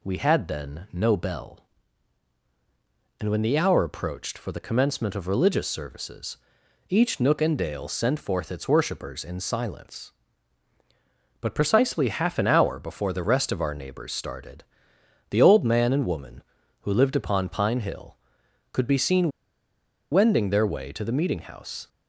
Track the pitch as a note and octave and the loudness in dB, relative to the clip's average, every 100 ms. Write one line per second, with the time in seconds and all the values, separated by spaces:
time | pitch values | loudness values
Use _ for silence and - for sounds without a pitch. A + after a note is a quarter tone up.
0 | G2 F#2 C#3+ D#3+ E2 D2+ C#2+ D2 F#2+ E2+ | -4 0 2 2 0 -6 -6 -10 -8 0
1 | A2+ G2+ F#2+ D#2 A#1 - _ _ _ _ | 2 2 0 -6 -10 -18 _ _ _ _
2 | _ _ _ _ _ _ _ _ _ _ | _ _ _ _ _ _ _ _ _ _
3 | _ _ G#2+ G#2+ A2 C#3+ F#3 D3+ E2+ - | _ _ -2 0 2 2 4 4 2 -2
4 | D#2+ C#2+ - - - E2+ - A#2 C#3 - | -6 -6 -10 -8 -8 -8 -2 0 2 0
5 | A2 G2 F2 G#2 F#3 C3 - - C#2+ - | -4 -4 -2 2 2 2 -2 -6 -8 -10
6 | - G#1 - - _ _ _ _ _ C3+ | -14 -12 -12 -14 _ _ _ _ _ 2
7 | - - B2+ D3+ D#3 D3+ E2 C#2+ C#2 - | 2 2 2 2 0 0 -2 -4 -6 -2
8 | A#2+ D3+ - F#2 E2+ F2 - D#3 - E2 | 0 0 -2 -2 -2 -8 2 2 2 -8
9 | C#2+ C2+ D#2+ F2+ - A#2 A#2 - - - | -10 -10 -8 -6 -4 -4 -4 -8 -14 -16
10 | - _ _ _ _ _ _ _ _ _ | -18 _ _ _ _ _ _ _ _ _
11 | _ _ _ _ A2+ - D3+ A3 B3+ - | _ _ _ _ -6 0 2 4 2 2
12 | B2 - E3+ - G#2 D#3 F#2 C2+ E2 - | 0 0 -4 0 2 4 2 -2 -10 -4
13 | G2 F2+ F2 C3 - F2+ D#2 D2 C2+ B1+ | -4 -2 0 0 0 -2 -2 -4 -10 -12
14 | A#1+ - D2 C2+ B1+ C#2 - _ _ _ | -8 -8 -6 -10 -12 -18 -20 _ _ _
15 | _ _ _ G#2 D3+ G#3 B2+ A#2 A#2+ C#3 | _ _ _ 6 8 6 4 2 4 2
16 | G#2 D#2 B1+ B1+ _ _ _ _ - G2+ | 0 -2 -6 -16 _ _ _ _ -2 2
17 | C3+ C3+ - G2 F#2 - G#2 B2 G2+ C2 | 4 2 0 0 0 0 0 0 -4 -8
18 | - _ _ _ _ _ _ - B2 C#3 | -14 _ _ _ _ _ _ -2 2 0
19 | - F#3 F3 - _ _ _ _ _ _ | 4 2 2 -2 _ _ _ _ _ _
20 | _ E3+ A3+ D#3 G2+ G2+ G#2+ C#2+ C2+ - | _ 4 6 4 4 2 2 -2 -6 -6
21 | G#2+ C3 E3+ F#2 - - - - - _ | -2 0 0 -2 -6 -16 -12 -12 -14 _